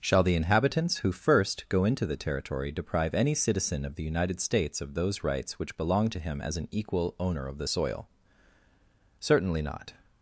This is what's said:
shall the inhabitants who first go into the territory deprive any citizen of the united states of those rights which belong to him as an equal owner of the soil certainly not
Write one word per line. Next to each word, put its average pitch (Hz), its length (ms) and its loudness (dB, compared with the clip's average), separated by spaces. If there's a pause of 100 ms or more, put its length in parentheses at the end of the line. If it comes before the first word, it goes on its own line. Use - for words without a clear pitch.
shall 95 200 4
the 87 120 4
inhabitants 113 600 2
who 98 140 2
first - 580 2
go 95 160 4
into 104 220 2
the 71 100 -2
territory 69 540 -4
deprive 80 420 -2
any 135 220 2
citizen 90 500 -2
of 71 100 -6
the 78 80 -6
united 85 380 -2
states 87 400 -2
of 71 140 -10
those 90 280 -2
rights 67 360 -4
which - 180 -6
belong 92 320 2
to 98 100 -4
him 78 220 -4
as 78 160 -4
an 82 140 -4
equal 95 480 -2
owner 82 280 -2
of 69 120 -10
the 71 80 -4
soil 71 420 -2 (1120)
certainly 87 440 2
not - 300 -8 (280)